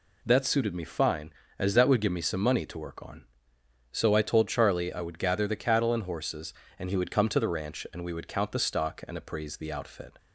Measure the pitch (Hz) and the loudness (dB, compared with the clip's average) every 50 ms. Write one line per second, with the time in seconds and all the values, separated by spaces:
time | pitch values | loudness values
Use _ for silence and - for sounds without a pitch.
0 | _ _ _ _ _ 107 120 131 131 - - 143 117 101 87 87 80 - - - | _ _ _ _ _ 2 2 2 2 2 0 2 0 0 -2 -4 -6 -6 0 0
1 | 139 120 87 78 76 73 - - _ _ _ - 95 98 98 117 127 139 135 113 | 2 2 2 -2 -6 -12 -16 -20 _ _ _ 0 0 4 6 6 6 6 4 4
2 | 104 98 87 87 82 - - 95 101 120 131 104 80 - - 82 78 71 - - | 2 0 0 -2 -2 -2 -2 0 2 2 2 0 -2 -4 -8 -10 -10 -10 -12 -12
3 | - - - - - _ _ _ _ _ _ _ _ _ _ _ _ _ - - | -14 -14 -14 -16 -18 _ _ _ _ _ _ _ _ _ _ _ _ _ -6 0
4 | - 107 104 107 107 - - 113 110 - - 123 113 104 92 87 87 87 - 90 | 2 4 4 4 4 4 4 4 4 4 2 4 4 4 4 2 0 -2 -4 -4
5 | 87 85 82 - 98 92 92 95 104 98 107 101 - 120 113 113 117 117 120 113 | -6 -6 -6 -2 0 0 2 2 0 -2 -2 -2 2 2 2 4 4 2 0 0
6 | 101 92 87 80 76 - - 78 80 - - - - - - - 95 92 98 92 | -2 -4 -6 -6 -6 -8 -8 -8 -10 -12 -14 -18 -20 -20 -12 -8 -4 -2 0 0
7 | 90 90 - 107 104 110 - 139 117 98 85 80 76 76 78 - - - - 87 | 0 2 2 2 2 4 2 0 0 2 -2 -2 -4 -6 -8 -10 -12 -10 -8 -6
8 | 87 87 85 85 82 - - 101 104 - - 123 - - - 85 - 87 - - | -6 -4 -4 -6 -6 -4 -2 -2 -2 -2 -2 -4 -4 -2 -2 -2 -2 -2 -4 -8
9 | - - 85 85 - - - 78 78 76 - - 78 78 78 71 - - - - | -12 -8 -8 -8 -8 -6 -8 -6 -6 -8 -8 -8 -8 -6 -6 -6 -8 -10 -14 -14
10 | - 64 _ - _ _ | -14 -16 _ -20 _ _